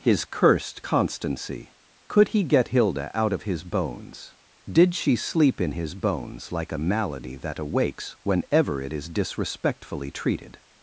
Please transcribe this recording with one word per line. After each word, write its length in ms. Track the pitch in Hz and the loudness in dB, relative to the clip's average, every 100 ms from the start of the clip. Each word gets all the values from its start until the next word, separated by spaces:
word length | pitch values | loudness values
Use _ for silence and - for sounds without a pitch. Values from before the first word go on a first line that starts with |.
His 220 | 123 101 | 4 2
cursed 560 | - - 175 90 - - | 0 4 4 4 0 -12
constancy!... 960 | - 147 104 - 80 69 - 60 - _ _ _ _ | 0 2 2 -2 -4 -4 -6 -10 -10 _ _ _ _
Could 220 | 208 208 | 4 4
he 160 | 214 | 4
get 240 | 156 135 - | 4 2 4
Hilda 420 | 123 107 71 69 | 2 2 0 -4
out 180 | - 110 | -2 0
of 100 | 90 | 0
his 220 | 107 85 | -2 -4
bones? 720 | 87 98 76 58 53 101 - _ _ _ - | -2 -2 -2 -6 -14 -16 -18 _ _ _ 0
Did 240 | 95 180 | 4 4
she 220 | 175 143 120 | 4 0 0
sleep 440 | - 165 147 - | 0 2 2 2
in 120 | 85 | -2
his 240 | 69 80 92 | -2 -6 -2
bones 560 | 104 78 58 57 - | -2 -2 -6 -12 -6
like 180 | 85 82 | -6 -4
a 80 | 76 | -2
malady 560 | 80 107 95 69 65 | 0 0 -2 -4 -10
that 240 | 67 78 76 | -8 -8 -6
awakes 580 | 76 113 82 - - - | -2 0 0 -4 -16 -6
whenever 580 | 98 90 - 156 117 71 | 0 0 4 2 2 -2
it 120 | 67 | -4
is 160 | 76 80 | -6 -4
disrespectfully 1040 | 85 92 - 95 - 151 - - 78 69 | -2 -2 -2 -6 -2 -4 -4 -8 -8 -6
treated? 480 | - 135 92 - - _ _ | -4 -2 -2 -6 -20 _ _